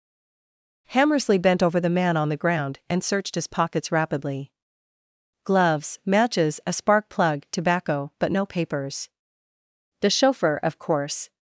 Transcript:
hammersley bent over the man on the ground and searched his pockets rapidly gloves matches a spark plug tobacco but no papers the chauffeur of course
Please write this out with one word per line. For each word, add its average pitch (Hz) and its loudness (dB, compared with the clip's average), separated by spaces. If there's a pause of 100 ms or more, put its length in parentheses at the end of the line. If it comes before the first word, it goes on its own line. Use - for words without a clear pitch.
(880)
hammersley 262 2
bent 180 2
over 175 2
the 170 0
man 175 0
on 151 0
the 151 -2
ground 151 -4
and 175 -2
searched - -4
his 165 -6
pockets 165 -2
rapidly 143 -4 (920)
gloves 175 0
matches 190 0
a 180 -4
spark 208 0
plug 156 0
tobacco 160 -2
but 175 0
no 196 0
papers 143 -6 (960)
the 202 2
chauffeur 202 2
of 160 -2
course 147 -4 (180)